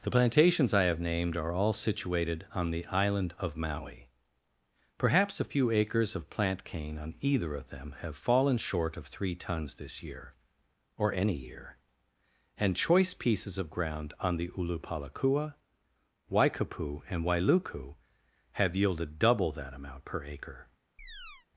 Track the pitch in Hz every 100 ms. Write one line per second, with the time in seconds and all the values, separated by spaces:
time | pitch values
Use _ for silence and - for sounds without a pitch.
0 | 101 123 123 147 175 - 120 104 90 82
1 | 85 85 87 82 80 90 107 107 - 101
2 | 92 87 82 82 - 98 85 82 85 92
3 | 101 101 92 - 90 73 80 76 65 -
4 | - _ _ _ _ _ _ _ _ _
5 | 120 156 202 - - 143 123 110 107 113
6 | 110 - - - 98 95 - 82 76 78
7 | 78 - 139 135 82 71 71 67 69 -
8 | 82 76 - 123 139 123 - 90 82 80
9 | - - 98 87 - 82 73 - 71 -
10 | 78 62 62 _ _ _ _ _ _ -
11 | 104 92 104 76 - - - - _ _
12 | _ _ _ _ _ - 104 90 - 180
13 | 190 - 123 104 104 98 80 - 82 78
14 | 76 - 92 85 87 - 87 85 - 80
15 | 71 - 135 143 151 - _ _ _ _
16 | _ _ _ 98 143 - 104 - 76 73
17 | - 87 82 87 98 180 - 73 67 -
18 | _ _ _ _ _ - 95 92 101 82
19 | 78 78 110 113 85 73 69 69 69 67
20 | - 82 71 71 - 67 - _ _ -
21 | 1047 1077 1077 1077 960